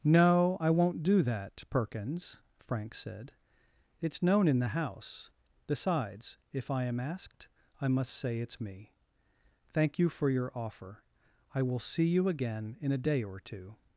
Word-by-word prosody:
"No, 175 +3 +7
I 160 0 +4
won't 175 0 +3
do 190 +1 +6
that, 110 -7 -4
Perkins," 130 - -3 0.2
Frank 110 -3 -6
said, - - -10 0.7
"it's 165 -1 -3
known 190 0 +5
in 130 -4 +5
the 125 -1 0
house; 150 -10 -6 0.3
besides, 135 - -2 0.2
if 135 +1 -5
I 130 -2 0
am 120 0 -2
asked 160 +9 -7 0.3
I 135 - 0
must 130 -1 +2
say 120 -4 -3
it's 120 0 -7
me. 105 0 -11 0.8
Thank 155 -1 +2
you 175 -1 +4
for 145 -2 0
your 130 -1 0
offer. 105 -4 -9 0.5
I 135 - +2
will 125 -1 -1
see 165 +7 0
you 180 +3 +3
again 115 -8 -3
in 140 -3 -1
a 140 - +1
day 140 -1 +1
or 95 -2 -10
two." 100 +1 -14
130 Hz, 165 wpm, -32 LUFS, 115-165 Hz, 0.8 s, No